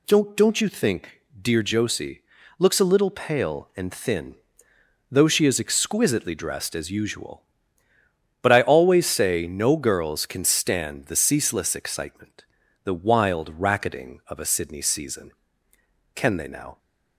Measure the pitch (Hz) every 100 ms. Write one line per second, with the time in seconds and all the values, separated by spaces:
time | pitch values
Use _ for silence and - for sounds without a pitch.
0 | - 208 202 - 220 220 214 - 110 87
1 | - _ _ 104 104 113 104 110 117 -
2 | 69 65 _ _ - _ 185 - 190 196
3 | 196 - - 147 87 73 - - 92 -
4 | - 95 67 - _ _ _ _ _ _
5 | _ 131 156 - 147 120 110 - - 214
6 | 220 110 87 78 80 71 - 85 80 101
7 | 104 - - - _ _ _ _ _ _
8 | _ _ _ _ 123 123 123 156 180 180
9 | 165 - 98 87 85 92 113 156 120 92
10 | 80 76 - - - - - 92 76 71
11 | 69 85 - 147 - 107 - - - -
12 | 73 _ - - _ _ _ _ - 87
13 | 98 117 98 85 80 80 98 101 85 64
14 | 64 69 _ 73 78 - 71 73 - -
15 | 69 - - _ _ _ _ _ _ _
16 | _ - 131 92 69 65 62 - _ _
17 | _